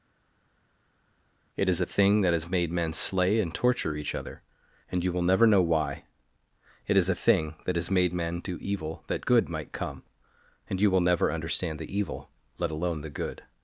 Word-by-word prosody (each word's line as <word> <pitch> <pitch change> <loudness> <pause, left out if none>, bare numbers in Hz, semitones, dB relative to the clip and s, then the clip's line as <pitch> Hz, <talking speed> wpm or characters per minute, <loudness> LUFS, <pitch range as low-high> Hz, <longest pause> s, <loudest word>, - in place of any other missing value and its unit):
It 95 - 0
is 90 -1 +2
a - - +2
thing 100 +3 +3
that 90 -2 +3
has 85 0 -1
made 85 -2 0
men 85 -2 -1
slay 95 +6 +4
and 85 -7 -1
torture 125 -11 0
each 75 0 -4
other; - - -7 0.5
and 90 -1 -1
you 90 -1 0
will 90 -1 -1
never 95 +6 +4
know 105 -4 +5
why. 80 -3 0 0.8
It - - +2
is - - +4
a - - +2
thing 80 0 +1
that 90 - -1
has 85 +2 -1
made 90 -2 +2
men 85 0 -3
do 90 -2 -5
evil 80 -6 -4
that - - -4
good - - +3
might - - -6
come; - - -6 0.6
and 95 - -3
you 105 -1 +4
will 95 0 +3
never 90 -1 +2
understand 80 0 -2
the 80 +5 -7
evil, 105 -1 -4 0.3
let 85 -2 -1
alone 80 +1 -2
the 80 - -7
good. - - -6
90 Hz, 195 wpm, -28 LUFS, 80-95 Hz, 0.8 s, know